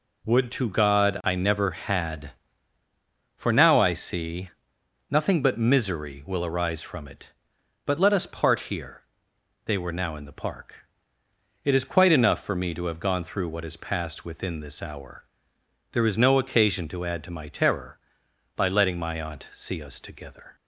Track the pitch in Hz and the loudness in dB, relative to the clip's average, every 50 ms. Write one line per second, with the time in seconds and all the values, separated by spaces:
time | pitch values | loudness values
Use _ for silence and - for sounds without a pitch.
0 | _ _ _ _ _ 110 117 127 131 113 - - 131 107 92 - 107 104 104 104 | _ _ _ _ _ 2 2 2 2 0 -4 -4 -4 0 2 2 4 4 6 4
1 | 101 101 98 - - 98 92 92 92 101 104 101 101 92 85 - - - 101 90 | 4 2 2 0 -2 0 0 2 2 2 2 2 0 -2 -2 -6 -2 0 0 0
2 | 85 80 80 73 69 67 - _ _ _ _ _ _ _ _ _ _ _ _ _ | 0 -4 -6 -8 -10 -14 -14 _ _ _ _ _ _ _ _ _ _ _ _ _
3 | _ _ _ _ _ _ _ _ - 123 113 127 156 170 151 123 101 90 87 - | _ _ _ _ _ _ _ _ -2 2 4 6 6 6 6 6 4 4 2 -2
4 | - - - 87 82 82 85 90 92 - _ _ _ _ _ _ _ _ _ _ | -4 -6 -4 -4 -4 -4 -6 -6 -8 -10 _ _ _ _ _ _ _ _ _ _
5 | _ _ 135 151 - - 190 156 123 135 - 117 110 117 139 135 107 98 90 78 | _ _ -2 0 2 2 0 2 2 2 2 2 2 4 4 4 2 0 -4 -4
6 | 76 73 69 71 73 92 95 90 87 85 82 87 87 85 82 80 - - - 82 | -6 -8 -10 -12 -8 -4 -2 -2 -2 -2 -2 0 0 -2 -2 -4 -8 -10 -10 -10
7 | 73 69 71 _ - - _ _ _ _ _ _ _ _ _ _ _ - 143 143 | -10 -12 -14 _ -20 -20 _ _ _ _ _ _ _ _ _ _ _ -4 0 2
8 | 185 208 202 180 - - - - - 135 120 - - - 104 85 69 62 - - | 4 4 4 2 -2 -4 -2 2 2 2 2 2 -2 -6 -6 -6 -6 -10 -16 -20
9 | _ _ _ _ _ _ _ _ _ _ _ _ _ - 104 95 87 87 82 90 | _ _ _ _ _ _ _ _ _ _ _ _ _ -2 -2 -2 -2 -2 -2 -2
10 | 92 85 78 76 73 71 - - - 101 - - - - - - _ _ _ _ | -4 -4 -4 -8 -10 -12 -12 -6 -6 -6 -6 -8 -16 -20 -20 -20 _ _ _ _
11 | _ _ _ _ _ _ _ _ _ _ _ _ _ 147 131 131 131 - - 185 | _ _ _ _ _ _ _ _ _ _ _ _ _ 2 2 2 0 2 4 4
12 | 185 185 160 135 117 104 87 - - - 98 90 92 90 85 90 87 85 82 82 | 6 6 6 6 6 4 4 2 -2 -4 -2 -2 -2 -2 -2 -2 -4 -4 -4 -2
13 | - 98 92 92 85 - - 104 90 82 78 82 80 80 78 - - - 101 90 | -2 -2 0 -2 -4 -4 -4 -4 -4 -4 -4 -6 -8 -8 -10 -12 -6 -4 -4 -4
14 | 87 80 - - - 87 80 - - 90 85 78 73 73 - - 85 78 76 71 | -4 -6 -8 -10 -10 -12 -8 -6 -6 -6 -6 -6 -8 -10 -10 -8 -8 -8 -8 -10
15 | 67 64 - - _ _ _ _ _ _ _ _ _ _ _ _ _ _ - 123 | -12 -14 -18 -20 _ _ _ _ _ _ _ _ _ _ _ _ _ _ 0 2
16 | 113 110 95 107 123 131 135 135 - - - 120 110 104 92 95 85 73 - 87 | 2 2 4 4 4 6 6 4 2 2 4 4 4 4 2 -2 -6 -6 -6 -6
17 | 87 87 87 82 - - 87 80 76 78 - - 156 147 98 71 64 65 - _ | -4 -4 -4 -4 -6 -8 -8 -8 -8 -10 -4 0 0 0 0 -2 -6 -14 -18 _
18 | _ _ _ _ _ _ _ _ _ _ _ - 101 92 95 104 98 95 87 87 | _ _ _ _ _ _ _ _ _ _ _ -2 0 2 4 2 2 2 0 -2
19 | 82 82 82 80 78 78 76 73 - - - - - - 95 80 73 71 - - | -4 -4 -4 -4 -6 -6 -8 -10 -14 -16 -14 -12 -6 -6 -6 -6 -6 -10 -12 -14
20 | - - 78 - - 76 - - - - - _ _ | -14 -16 -14 -14 -16 -16 -16 -18 -20 -20 -20 _ _